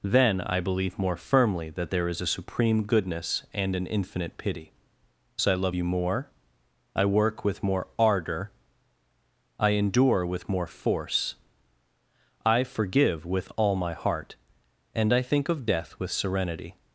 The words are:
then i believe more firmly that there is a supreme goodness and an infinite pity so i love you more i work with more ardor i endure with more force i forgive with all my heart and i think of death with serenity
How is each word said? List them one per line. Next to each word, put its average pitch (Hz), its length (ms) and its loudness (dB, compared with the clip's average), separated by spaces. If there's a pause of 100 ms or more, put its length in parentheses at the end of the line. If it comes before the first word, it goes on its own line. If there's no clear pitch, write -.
then 104 380 2
i 92 180 -2
believe 92 380 -2
more 92 180 0
firmly 95 560 2
that 87 200 -4
there 87 160 0
is 87 140 -4
a 90 60 -2
supreme 110 560 0
goodness 90 600 0 (100)
and 98 220 -2
an 92 120 -2
infinite 92 500 -4
pity 80 360 -6 (640)
so - 140 2
i 92 40 4
love 92 200 0
you 90 100 0
more 90 480 -2 (640)
i 98 100 2
work 104 380 2
with 101 200 0
more 95 240 0 (100)
ardor 95 540 0 (1080)
i 107 100 4
endure 104 560 4
with 90 220 -4
more 92 200 0
force - 680 -4 (1080)
i 117 180 4
forgive 101 640 0
with 90 300 -2
all 104 200 2
my 87 180 -2
heart 80 420 -4 (580)
and 110 180 2
i 127 100 2
think 143 260 0
of 151 180 -4
death 90 340 -2
with 92 140 -4
serenity 90 640 -4 (180)